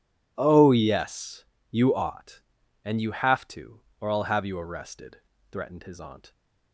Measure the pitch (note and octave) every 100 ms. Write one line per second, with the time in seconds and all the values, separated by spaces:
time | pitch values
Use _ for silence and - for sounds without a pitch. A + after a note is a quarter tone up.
0 | _ _ _ - C#3+ D3+ D3 A#2+ G#2+ G2
1 | - - - - _ _ _ A2 B2+ E2+
2 | D#2+ - - - _ _ _ _ G#2 A2
3 | A2 G2+ C3 C3 - - B1 G#2+ _ _
4 | G#2+ G#2 G2+ G#2+ G2 F#2 E2+ E2 - -
5 | C2 - _ _ _ G2+ - F2+ F#2+ F2
6 | D#2 C2+ - _ _ _ _